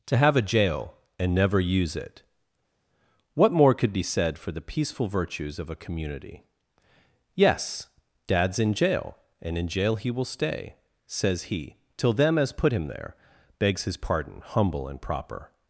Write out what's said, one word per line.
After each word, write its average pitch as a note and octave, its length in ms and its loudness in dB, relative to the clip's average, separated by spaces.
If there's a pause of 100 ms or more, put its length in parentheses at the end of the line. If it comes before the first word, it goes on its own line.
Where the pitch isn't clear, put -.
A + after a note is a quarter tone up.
To C3+ 100 2
have D3 180 6
a C3+ 60 6
jail F#2+ 540 0 (220)
and F#2 160 2
never F#2+ 260 4
use F2+ 360 2
it! - 280 -10 (1120)
What D3+ 180 4
more D3 220 8
could G#2 200 0
be F#2+ 100 -2
said E2 340 -2
for - 140 -8
the D#2 100 -8
peaceful - 460 -4
virtues E2+ 520 -4
of D#2+ 100 -8
a D#2+ 60 -8
community? D#2 680 -8 (920)
"Yes. - 540 0 (380)
Dad's F#2 320 2
in G#2+ 140 2
jail - 440 -2 (240)
and E2 160 -4
in E2+ 100 -2
jail F#2+ 280 0
he A#2+ 140 -6
will B2 160 -4
stay, - 500 -8 (300)
says F#2 380 -2
he, E2 320 -6 (220)
till A#2+ 160 2
them D#3 240 2
as C#3 140 0
put C3 220 0
him D#2+ 140 -2
there - 280 -12 (440)
begs G2+ 240 0
his F#2 140 -4
pardon - 440 -4
humble D2 460 0
and C#2 140 -10
proper." C2 500 -8 (180)